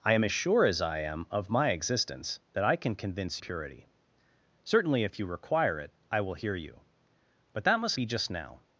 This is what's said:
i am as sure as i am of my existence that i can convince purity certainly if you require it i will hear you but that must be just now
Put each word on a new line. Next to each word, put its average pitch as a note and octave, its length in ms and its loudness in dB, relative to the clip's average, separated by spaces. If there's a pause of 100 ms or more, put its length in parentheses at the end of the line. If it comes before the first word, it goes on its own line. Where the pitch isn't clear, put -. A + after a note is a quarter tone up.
i G#2+ 100 6
am A2 100 6
as G2+ 80 2
sure F#3+ 340 4
as F2+ 160 2
i D#2+ 200 0
am D#2 280 -4
of G#2 200 -2
my B2+ 200 2
existence F2 720 -4 (140)
that G2 100 0
i B2 120 4
can A#2+ 200 -4
convince F#2+ 440 -6
purity D2 500 -10 (800)
certainly D#3 400 4
if - 160 -4
you G2+ 60 0
require F#2 520 0
it D2 140 -10 (180)
i A2 120 0
will F#2+ 120 -4
hear G2+ 220 -4
you D2 240 -10 (720)
but G#2+ 100 -6
that G#3+ 160 4
must A3+ 180 -2
be C3 100 -2
just A2+ 240 -4
now E2 300 -8 (220)